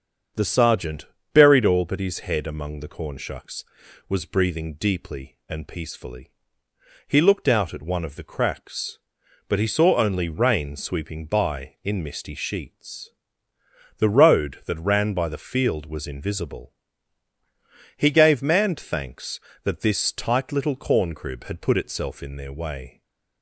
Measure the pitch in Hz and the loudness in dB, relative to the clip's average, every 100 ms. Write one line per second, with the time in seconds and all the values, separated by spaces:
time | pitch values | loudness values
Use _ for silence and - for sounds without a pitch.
0 | _ _ _ - 101 - 120 110 80 78 | _ _ _ -4 -2 4 4 4 -2 -8
1 | - _ _ 151 147 139 107 90 85 92 | -14 _ _ 8 8 8 6 2 0 -4
2 | 95 - - 80 76 76 73 76 73 - | -4 -6 -4 -4 -4 -6 -6 -8 -10 -8
3 | 78 69 - 67 - - - _ - - | -8 -8 -10 -12 -12 -16 -16 _ -20 -20
4 | _ 95 - 98 92 80 80 76 104 92 | _ -4 -2 0 0 0 -6 -2 0 0
5 | - 71 65 _ _ 80 76 87 80 - | -4 -10 -10 _ _ -10 -8 -10 -10 -10
6 | 65 62 65 _ _ _ _ _ _ - | -12 -14 -16 _ _ _ _ _ _ -20
7 | _ 143 175 202 - 113 87 - 78 90 | _ 4 4 4 2 2 0 -6 -4 -4
8 | 82 73 80 - 113 - - - - - | -4 -8 -14 -2 -2 -2 -12 -12 -12 -14
9 | _ _ _ _ _ 98 110 - 170 139 | _ _ _ _ _ -2 0 4 4 4
10 | 107 92 85 80 127 98 71 73 - 85 | 2 0 -4 0 0 0 -4 -8 -6 -6
11 | 76 78 78 107 87 69 67 _ 98 104 | -4 -10 -2 0 0 -4 -10 _ -6 -4
12 | 76 - - 76 - 98 67 _ - - | -4 -8 -12 -8 -6 -6 -8 _ -18 -16
13 | - _ _ _ _ _ _ _ _ _ | -18 _ _ _ _ _ _ _ _ _
14 | 107 113 160 101 73 - - 82 87 101 | 2 8 8 6 0 -8 -8 -4 0 2
15 | 107 92 85 76 - 131 127 78 73 78 | 0 -2 -4 -6 -4 -2 0 -2 -6 -8
16 | 76 71 90 101 78 60 62 _ _ _ | -8 -6 -6 -6 -8 -10 -14 _ _ _
17 | _ _ _ _ _ _ _ - - _ | _ _ _ _ _ _ _ -20 -20 _
18 | 147 147 156 135 139 180 208 165 - 78 | 4 6 6 6 2 0 0 -4 -4 -6
19 | 67 - - - - - 101 87 110 101 | -6 -12 -14 -14 -18 -6 -6 0 0 0
20 | - - - 123 - 143 147 131 - 123 | -4 -4 -2 -2 0 -2 -2 -4 2 2
21 | 87 80 71 64 - 87 - 107 - - | 2 -4 -8 -10 -10 -4 0 0 0 -6
22 | 71 - 69 69 69 71 80 69 64 _ | -8 -8 -12 -10 -10 -8 -8 -8 -12 _
23 | _ _ _ _ | _ _ _ _